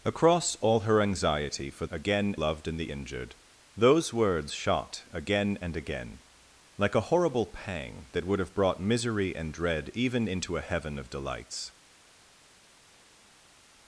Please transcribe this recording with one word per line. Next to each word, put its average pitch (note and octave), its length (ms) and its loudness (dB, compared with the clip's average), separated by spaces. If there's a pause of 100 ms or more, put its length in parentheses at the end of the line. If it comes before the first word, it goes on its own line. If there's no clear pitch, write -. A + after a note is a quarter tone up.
Across D#3+ 520 4
all A2 240 4
her G#2+ 200 4
anxiety D2+ 680 0
for E2 180 -8
again G2+ 480 0
loved D#2 340 -2
and D#2+ 100 -4
the D#2 140 -4
injured, C2+ 460 -10 (380)
those C3+ 380 6
words F#2 400 0
shot - 580 -2
again G2+ 520 -2
and E2+ 160 -6
again, B1+ 420 -8 (560)
like G2+ 180 0
a A2 140 2
horrible D#3 380 2
pang C2+ 640 -10
that F2 140 -2
would G2 140 2
have F2+ 140 -2
brought F#2+ 240 4
misery G#2+ 560 0
and D#2+ 200 -6
dread D#2+ 400 0
even A#2+ 340 0
into F2 300 -2
a D2 40 -4
heaven D2+ 360 -4
of C2 100 -10
delights. C2 640 -8 (2250)